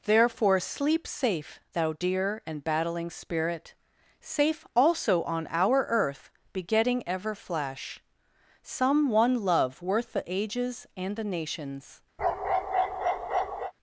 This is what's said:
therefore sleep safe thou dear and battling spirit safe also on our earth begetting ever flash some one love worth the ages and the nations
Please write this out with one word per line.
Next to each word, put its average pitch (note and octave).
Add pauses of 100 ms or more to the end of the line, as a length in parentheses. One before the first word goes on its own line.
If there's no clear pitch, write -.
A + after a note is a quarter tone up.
therefore G#3+
sleep D#4
safe - (140)
thou D#3+
dear F#3
and D#3
battling E3+
spirit E3 (460)
safe -
also A#3+
on E3
our A3
earth E3 (220)
begetting A3
ever F#3+
flash D3 (600)
some C#4+
one A#3
love D3
worth G3
the G3
ages A3 (100)
and F#3+
the A3
nations D#3 (1800)